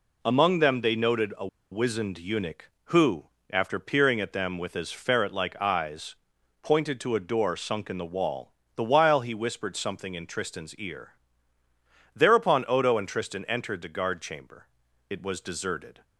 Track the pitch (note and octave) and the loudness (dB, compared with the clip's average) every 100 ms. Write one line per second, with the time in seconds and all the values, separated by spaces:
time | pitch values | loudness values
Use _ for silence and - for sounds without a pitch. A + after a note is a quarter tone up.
0 | _ _ A#2 B2+ E3+ F3+ D3 B2+ A2+ A2+ | _ _ 0 4 4 6 2 4 0 2
1 | A#2 A#2+ G#2+ G2+ G2 _ _ G2 A#2+ A2 | 2 2 -2 -4 -10 _ _ -2 -2 0
2 | G#2 E2+ E2+ A2 E2 - - _ - E3+ | -4 -6 -4 -4 -4 -8 -20 _ 2 4
3 | D3 D#2+ - _ _ F#2+ F#2+ G2 - C#3+ | 4 2 -10 _ _ -2 -2 -4 -2 2
4 | C#3 A#2 G2 G2 F#2 F2+ F2 F#2 D#2+ - | 4 2 -4 -4 -4 -4 -6 -6 -8 -6
5 | - B2 G2+ F#2+ F2+ - G2+ F2+ D#2 D#2 | 0 2 2 -2 -4 -2 0 0 -2 -8
6 | - - _ _ _ _ - D#3 D3+ B2+ | -14 -16 _ _ _ _ 0 2 2 -6
7 | B2+ A2 F2 A2+ G2+ E2+ - G#2+ G2+ F#2 | -2 -2 0 0 0 -2 -4 -6 -4 -8
8 | F2 F#2 E2+ C2+ A#1+ _ _ - A2+ D3 | -6 -2 -2 -4 -12 _ _ -6 2 4
9 | D#3+ D3 A#2+ A2 A#2 - G2+ - G#2+ G2 | 6 4 0 -4 -4 -4 -6 -4 -6 -6
10 | F#2+ F2 E2 - G2 F2+ D#2 - G2 C#2 | -8 -10 -8 -8 -8 -10 -12 -12 -12 -12
11 | A1+ _ _ _ _ _ _ _ _ _ | -16 _ _ _ _ _ _ _ _ _
12 | _ A2 E3+ A3+ F#3 C#3+ A#2 B2+ B2+ A2+ | _ 4 6 8 6 2 4 4 4 2
13 | G2 F#2 F2 F#2+ F#2+ A#2 - F#2+ E2+ F2 | 0 -6 -6 -8 -4 -6 -4 -8 -8 -4
14 | F#2 F2+ - D2+ - - _ _ _ _ | -4 -4 -8 -14 -14 -20 _ _ _ _
15 | _ F#2+ F#2+ F#2 - E2+ F#2+ E2+ A#1+ - | _ -8 -6 -6 -6 -6 -4 -6 -10 -20
16 | _ | _